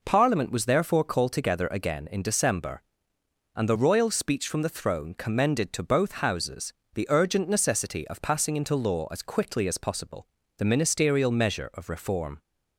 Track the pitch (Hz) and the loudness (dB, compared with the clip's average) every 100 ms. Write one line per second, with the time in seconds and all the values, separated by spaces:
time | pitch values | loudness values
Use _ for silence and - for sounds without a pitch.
0 | - 196 254 190 127 120 123 135 170 165 | 2 4 6 4 0 -2 2 2 4 0
1 | 151 - 127 - 113 87 90 101 87 73 | 2 0 0 0 -2 0 -2 -2 -4 -4
2 | 73 101 95 - 139 92 76 65 _ _ | -6 -4 -2 2 2 0 -4 -10 _ _
3 | _ _ _ _ _ - 110 113 139 214 | _ _ _ _ _ -2 0 4 4 4
4 | 226 - - 139 - 151 156 - 107 85 | 2 0 -2 -2 -2 -2 -4 -2 -2 -2
5 | 78 90 - 113 147 147 98 - 87 143 | -4 -6 -2 2 2 2 -2 -4 0 0
6 | 196 - 131 87 78 - - _ _ - | 0 -2 -2 -2 -4 -8 -12 _ _ -6
7 | 104 147 180 196 175 208 - 113 - 82 | 2 2 4 0 0 0 2 0 -4 -6
8 | 73 - - 151 - 151 143 143 110 85 | -8 -6 -2 -2 0 -2 0 0 0 0
9 | 78 90 - - - - 95 85 - - | -4 -8 -4 -4 -2 0 0 -2 -4 -6
10 | - - - _ _ _ 104 123 160 - | -10 -14 -16 _ _ _ 2 4 2 2
11 | 151 139 127 117 110 - 67 - - 82 | 2 4 2 2 2 0 -8 -10 -8 -6
12 | - 92 76 73 _ _ _ | -2 -2 -4 -10 _ _ _